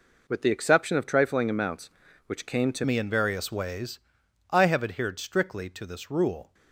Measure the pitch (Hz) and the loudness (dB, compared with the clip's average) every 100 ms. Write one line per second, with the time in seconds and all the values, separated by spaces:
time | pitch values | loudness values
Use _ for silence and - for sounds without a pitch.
0 | _ _ _ 120 123 107 - 160 - 160 | _ _ _ 0 0 0 4 4 4 -2
1 | - 139 139 135 113 107 101 82 - _ | 2 2 2 2 0 0 -2 -4 -14 _
2 | - - _ - - 123 131 127 135 120 | -20 -20 _ -10 -4 0 0 0 0 0
3 | 104 110 104 98 - 104 92 90 120 - | 0 2 2 0 -4 -4 -4 -6 -8 -12
4 | _ _ _ _ _ 180 185 156 117 98 | _ _ _ _ _ 4 4 4 0 -2
5 | 113 90 - 185 185 101 92 - 92 87 | -4 -4 -4 -2 -2 -4 -8 -10 -12 -10
6 | - 147 160 78 - _ _ | -6 0 0 0 -12 _ _